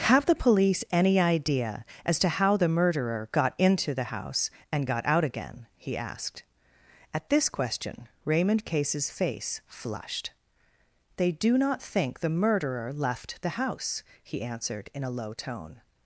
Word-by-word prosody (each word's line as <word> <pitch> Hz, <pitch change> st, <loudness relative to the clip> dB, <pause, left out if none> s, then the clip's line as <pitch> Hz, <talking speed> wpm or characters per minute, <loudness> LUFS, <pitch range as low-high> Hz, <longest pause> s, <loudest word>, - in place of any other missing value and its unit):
"Have 270 Hz, +4 st, +7 dB
the 340 Hz, -, +6 dB
police 195 Hz, -, +4 dB
any 190 Hz, +2 st, +5 dB
idea 140 Hz, -, +1 dB, 0.2 s
as 170 Hz, -1 st, +2 dB
to 185 Hz, -, +5 dB
how 195 Hz, +4 st, +4 dB
the 180 Hz, -4 st, +4 dB
murderer 150 Hz, -10 st, +1 dB
got 130 Hz, -, +2 dB
into 185 Hz, -5 st, +4 dB
the 130 Hz, -1 st, -2 dB
house -, -, -2 dB, 0.2 s
and 145 Hz, -2 st, 0 dB
got 120 Hz, -2 st, -2 dB
out 155 Hz, +3 st, +4 dB
again?" 120 Hz, -4 st, -6 dB
he -, -, -6 dB
asked. -, -, -6 dB, 0.7 s
At 155 Hz, 0 st, -5 dB
this 295 Hz, 0 st, +5 dB
question 120 Hz, 0 st, -4 dB, 0.2 s
Raymond 185 Hz, +9 st, +3 dB
Case's 145 Hz, -2 st, 0 dB
face -, -, -3 dB
flushed. -, -, -7 dB, 0.9 s
"They 180 Hz, -1 st, +3 dB
do 225 Hz, +10 st, +3 dB
not 275 Hz, 0 st, +1 dB
think 165 Hz, -11 st, -2 dB
the 165 Hz, -, -1 dB
murderer 160 Hz, -, 0 dB
left 135 Hz, -5 st, -4 dB
the -, -, -1 dB
house," -, -, -3 dB, 0.2 s
he -, -, -7 dB
answered 115 Hz, -3 st, -5 dB
in 140 Hz, -, -6 dB
a 130 Hz, -, -3 dB
low 115 Hz, -4 st, -6 dB
tone. 110 Hz, -, -9 dB
155 Hz, 155 wpm, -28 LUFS, 125-190 Hz, 0.9 s, Have